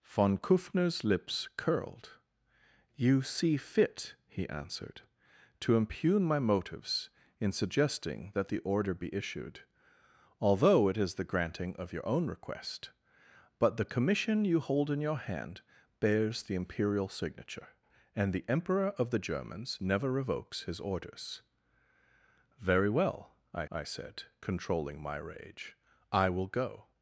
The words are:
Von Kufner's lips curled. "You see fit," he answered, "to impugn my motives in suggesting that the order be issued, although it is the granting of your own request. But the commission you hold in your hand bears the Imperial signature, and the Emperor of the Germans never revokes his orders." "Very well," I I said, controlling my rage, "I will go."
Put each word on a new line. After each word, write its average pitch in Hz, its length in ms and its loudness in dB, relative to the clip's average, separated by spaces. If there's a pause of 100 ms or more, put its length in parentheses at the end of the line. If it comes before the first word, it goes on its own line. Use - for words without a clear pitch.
Von 98 340 4
Kufner's 175 640 0
lips - 520 0
curled. - 600 -4 (800)
"You 135 260 6
see 156 340 2
fit," - 600 0 (120)
he - 220 -6
answered, - 520 -10 (600)
"to 117 160 4
impugn 165 460 2
my 156 160 2
motives - 720 0 (300)
in 101 120 0
suggesting 98 840 -2
that 98 160 -2
the 104 100 -2
order 98 340 0
be 90 200 -6
issued, - 480 -8 (800)
although 107 480 6
it 95 80 0
is 98 180 0
the 90 140 -4
granting 87 480 -2
of 90 160 -8
your 82 120 -8
own 143 220 0
request. - 640 -10 (680)
But 113 200 4
the 110 160 -2
commission 208 500 2
you 170 160 4
hold 143 300 0
in 147 120 -2
your 151 180 -2
hand 82 420 -6 (380)
bears 110 440 2
the 98 120 -4
Imperial 101 520 0
signature, - 600 -8 (460)
and 98 200 0
the 92 160 -2
Emperor 185 480 0
of 120 140 0
the 110 140 0
Germans 73 540 -6
never 98 320 2
revokes 127 520 -4
his 85 160 -6
orders." - 640 -8 (1160)
"Very 92 320 4
well," - 460 -2 (180)
I 80 180 -6
I 80 140 -6
said, - 400 -12 (160)
controlling 80 600 -4
my 73 160 -6
rage, - 640 -14 (340)
"I 95 160 4
will 92 200 0
go." 101 400 -4 (140)